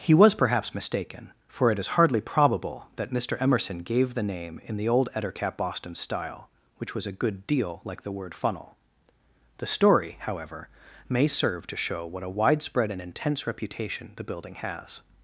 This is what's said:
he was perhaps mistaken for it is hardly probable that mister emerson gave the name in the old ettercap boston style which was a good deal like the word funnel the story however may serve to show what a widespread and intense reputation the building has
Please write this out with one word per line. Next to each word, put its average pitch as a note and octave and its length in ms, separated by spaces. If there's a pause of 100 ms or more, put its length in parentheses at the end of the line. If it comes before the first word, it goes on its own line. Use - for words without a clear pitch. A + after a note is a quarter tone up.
he D#3 140
was G3+ 180
perhaps A#2 400
mistaken - 580 (180)
for A#2+ 220
it G#2 60
is - 220
hardly C#3 220
probable G2 640 (100)
that G#2 160
mister A#2+ 240
emerson B2 440
gave A#2+ 340
the A#2+ 100
name F2 400
in A2 140
the G#2 100
old A#2+ 260
ettercap G2+ 440
boston F2+ 360
style E2 540 (300)
which - 180
was G#2+ 100
a G2 160
good G2+ 240
deal G2+ 380
like F#2 200
the G2+ 80
word F#2+ 240
funnel F#2+ 420 (840)
the - 80
story A#2 520
however D#2+ 480 (400)
may B2+ 220
serve F#2 380
to - 100
show E2+ 280
what F#2 200
a F#2 100
widespread A#2 560
and F#2 100
intense A2 460
reputation G#2 680
the G#2+ 80
building F#2 300
has - 440 (240)